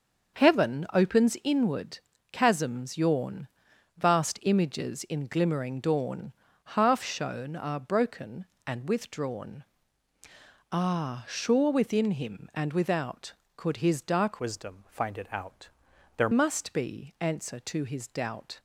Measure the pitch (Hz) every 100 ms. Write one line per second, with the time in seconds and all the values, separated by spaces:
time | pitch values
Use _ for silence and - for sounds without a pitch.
0 | _ _ _ - 294 294 123 135 147 185
1 | 190 226 233 - 285 285 226 131 - -
2 | _ _ _ - 247 170 139 120 131 -
3 | 165 143 127 135 143 _ _ _ _ -
4 | 175 170 151 - 190 196 160 - 127 117
5 | - 156 135 165 170 151 127 131 160 151
6 | 127 131 139 _ _ _ - - 220 254
7 | - - 139 120 135 165 147 147 131 208
8 | 240 - 107 131 185 _ - 120 135 233
9 | - - 139 110 - 135 - _ _ _
10 | _ _ - - - _ _ 170 180 175
11 | 143 120 - - - 247 294 277 220 214
12 | 220 147 117 101 - - 151 160 175 170
13 | 123 - - - _ - 170 127 165 147
14 | - 175 208 - 120 107 104 95 - -
15 | 110 104 98 104 95 _ - _ _ _
16 | _ - 113 240 302 - - 160 123 107
17 | 139 _ 165 156 - 123 - 160 131 139
18 | 117 - 117 110 - -